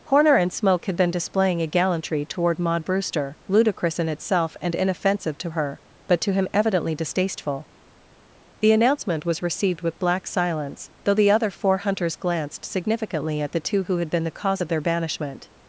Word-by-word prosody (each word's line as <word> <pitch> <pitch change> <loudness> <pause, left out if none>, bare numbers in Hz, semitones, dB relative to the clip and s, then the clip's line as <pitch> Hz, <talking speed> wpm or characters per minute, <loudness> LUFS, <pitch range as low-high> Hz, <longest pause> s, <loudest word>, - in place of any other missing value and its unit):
Horner 295 0 +6
and 180 -6 +3
Smoke 185 -3 +1
had 190 - -2
been 175 -1 +3
displaying 180 0 0
a 165 - 0
gallantry 165 -3 0
toward 170 +1 -1
Maud 170 -1 0
Brewster, 160 -6 -2
ludicrous 195 -5 +2
in 165 -1 0
itself 165 +1 -1
and 175 -1 -2
inoffensive 190 -3 0
to 170 - -5
her, 150 -4 -3 0.3
but 175 -2 +4
to 200 +1 +1
him 190 0 +1
evidently 195 -7 +2
distasteful. 160 -3 -3 0.9
The 215 +1 +6
announcement 220 - +2
was 170 -1 -1
received 175 0 -1
with 165 -1 -3
black 180 +1 0
silence, 165 -6 -3
though 200 - +4
the 205 -1 +6
other 220 0 +3
four 190 -1 +1
hunters 195 -5 -1
glanced 165 -5 -3
significantly 180 -7 -2
at 145 - -4
the 165 - +1
two 195 +4 -1
who 180 0 0
had 170 -2 -2
been 165 0 0
the 165 - -3
cause 195 +1 -2
of 180 - -2
their 160 -2 -1
banishment. 160 -4 -3
175 Hz, 185 wpm, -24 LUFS, 165-195 Hz, 0.9 s, Horner